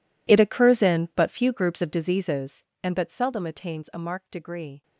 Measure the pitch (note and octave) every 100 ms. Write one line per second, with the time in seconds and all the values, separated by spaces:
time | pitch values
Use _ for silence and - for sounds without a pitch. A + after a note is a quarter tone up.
0 | _ _ - G3+ G#3 - A#3+ B3 F#3+ E3+
1 | E3 - F3 - B3 B3 G#3 - E3 E3+
2 | D#3+ F#3 F3+ C#3+ C3+ - _ _ F3+ F3+
3 | E3+ - B3+ A#3 E3+ - F3+ D#3 D3+ E3+
4 | E3+ F#3 _ F3 D#3+ E3+ D3+ C#3 _